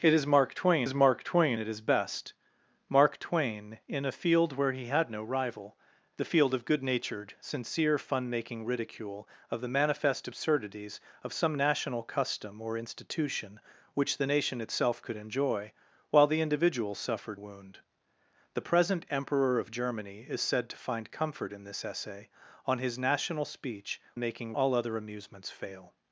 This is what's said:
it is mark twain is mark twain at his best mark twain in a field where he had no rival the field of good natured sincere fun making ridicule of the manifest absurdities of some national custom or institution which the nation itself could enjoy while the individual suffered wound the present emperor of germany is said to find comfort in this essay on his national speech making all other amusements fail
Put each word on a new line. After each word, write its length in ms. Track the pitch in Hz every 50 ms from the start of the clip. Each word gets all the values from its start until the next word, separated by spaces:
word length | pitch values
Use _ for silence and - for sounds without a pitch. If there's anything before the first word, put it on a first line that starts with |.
it 140 | - 160 151
is 100 | 160 135
mark 300 | 147 143 143 131 - -
twain 340 | - - 180 170 147
is 100 | 123 120 131
mark 320 | 139 139 131 123 - -
twain 360 | - - 175 165 143 120 110
at 80 | 110
his 140 | 107 110 104
best 520 | 110 143 135 110 101 - - - - - - _ _ _ _ _ _ _ _ _ _ _
mark 300 | - 135 147 147 - -
twain 600 | - - 175 165 147 120 107 104 104 104 110 - _ -
in 160 | 202 139 139
a 80 | 139
field 400 | - - - 175 165 165 170 160
where 180 | 131 131 139 135
he 140 | 131 131 123
had 260 | 120 135 156 160 127
no 100 | 110 107
rival 540 | 110 110 127 131 131 123 - 107 98 101 _ _ _ _ _ _ _ _ _
the 60 | -
field 320 | 143 - - 160 147 131 127
of 100 | 123 -
good 160 | - 151 139
natured 520 | 131 131 127 120 - - 117 104 104 101 - _
sincere 580 | - - - 131 120 - - 165 156 151 156 131
fun 300 | - - 139 131 127 123
making 360 | 120 117 113 - 117 113 110
ridicule 640 | 113 127 117 113 - - - 110 101 101 101 104 _ - - - _
of 100 | 123 113
the 60 | 123
manifest 640 | 120 127 139 147 151 147 - - 143 127 - -
absurdities 760 | - - - - 160 151 135 107 101 101 107 104 104 - - _ - - - -
of 80 | -
some 220 | - - - 160 156
national 480 | 139 139 147 143 - - 143 127 120
custom 580 | 117 - - 147 131 - - - - 104 101 107
or 160 | 113 113 113
institution 840 | 113 120 - - - - _ - - 151 139 - - - 98 104 107 _ - - - _ _ _
which 240 | 139 143 - - -
the 80 | 139
nation 340 | 135 143 147 131 - 135 120
itself 400 | 113 - - - 139 123 120 -
could 160 | - - 110
enjoy 560 | 107 107 110 104 131 143 135 117 101 104 113 _ _ _ _ _ _ _ _
while 160 | - 147 147
the 160 | 139 156 160
individual 520 | 160 151 147 143 165 175 143 127 110 101 101
suffered 460 | - - - 117 104 - - 104
wound 460 | 98 101 104 101 98 98 98 92 - _ _ _ _ _ _ _ _ _ _ _ _ _ _ _
the 80 | -
present 420 | - - 170 175 170 160 196 165 - -
emperor 480 | 151 139 139 - 143 139 135 131 127 120
of 140 | 98 -
germany 560 | 110 120 123 123 117 110 101 98 98 104 120 135
is 140 | 143 120
said 280 | - - 143 127 117 -
to 60 | -
find 340 | - - - 120 113 107 -
comfort 420 | - - 160 160 - - 110 98
in 120 | 101 101 101
this 200 | 101 101 - -
essay 440 | 107 95 - - 107 98 101 107 _ _ - - - - - _
on 120 | - 131 120
his 220 | 127 127 117 123
national 460 | 127 131 143 143 - - 165 156 147
speech 540 | - - - - 131 110 101 - - - - _ - _ 120
making 360 | 120 120 113 - 120 113
all 220 | 113 147 131 135 127
other 220 | 120 117 117 110
amusements 540 | 110 107 107 104 104 - - - 98 95 -
fail 420 | - - - 98 98 95 92 92 _ _ _ _